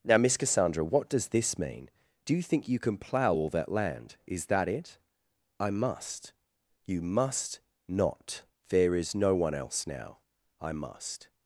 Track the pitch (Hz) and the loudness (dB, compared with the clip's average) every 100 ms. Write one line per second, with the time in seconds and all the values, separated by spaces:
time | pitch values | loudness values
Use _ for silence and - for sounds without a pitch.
0 | - 110 123 - 135 - 87 80 80 135 | 6 6 6 4 2 4 4 2 2 0
1 | - 127 - 113 110 - 73 58 67 _ | 2 -2 2 0 0 -4 -6 -6 -16 _
2 | _ _ - 165 175 156 - 123 120 104 | _ _ -2 -2 0 -2 0 -2 0 -4
3 | - 127 120 82 78 85 - 104 98 60 | -4 0 2 2 0 -2 -2 -2 -2 -4
4 | 57 - - 90 - 98 87 120 - - | -12 -20 -8 -8 0 0 0 -4 -8 -20
5 | _ _ _ _ _ _ 101 101 123 - | _ _ _ _ _ _ -4 0 -2 -4
6 | - - - _ _ _ _ _ - 90 | -10 -12 -16 _ _ _ _ _ -6 -4
7 | 87 104 135 - - - _ _ - 95 | 0 0 0 -4 -8 -12 _ _ -6 0
8 | 87 - - - _ _ _ 92 90 87 | 0 0 -14 -14 _ _ _ 4 4 2
9 | 82 101 101 92 82 71 64 - - 67 | -2 2 2 4 2 -2 -6 -6 -6 -10
10 | 53 - _ _ _ _ 80 78 69 - | -12 -18 _ _ _ _ -8 -6 -8 -10
11 | - - - _ | -12 -12 -16 _